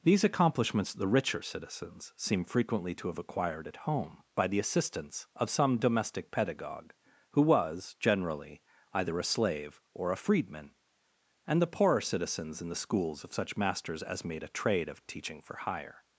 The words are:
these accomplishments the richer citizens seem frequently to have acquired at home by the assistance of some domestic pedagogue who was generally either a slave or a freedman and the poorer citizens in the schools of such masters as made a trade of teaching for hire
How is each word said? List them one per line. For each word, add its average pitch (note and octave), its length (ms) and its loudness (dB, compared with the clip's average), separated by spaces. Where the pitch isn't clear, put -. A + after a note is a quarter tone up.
these F#3 200 8
accomplishments B2+ 680 2
the - 120 -2
richer G2 380 4
citizens - 720 -12
seem F#2 300 0
frequently G#2 500 0
to - 120 -6
have E2 100 -4
acquired E2+ 500 -4
at - 160 -14
home B2+ 400 -4
by F#2+ 140 4
the G2 120 2
assistance - 680 -4
of A2+ 140 -2
some C3 280 4
domestic A#2 540 0
pedagogue D2+ 600 -4
who C#3+ 100 4
was F#2+ 580 2
generally D#2+ 640 0
either F2 260 0
a E2+ 40 -2
slave D2+ 580 -2
or F2+ 200 -2
a F2+ 100 -2
freedman E2+ 520 0
and D#3+ 140 2
the E3+ 60 4
poorer E3+ 340 4
citizens D#2 640 -4
in E2+ 80 -6
the E2 100 -4
schools E2 460 -2
of - 80 -16
such - 240 -4
masters F2+ 440 -2
as F#2 220 -6
made D#2+ 180 -6
a D#2 60 -10
trade F2+ 400 0
of - 180 -14
teaching D2+ 360 -12
for - 160 -12
hire - 480 -8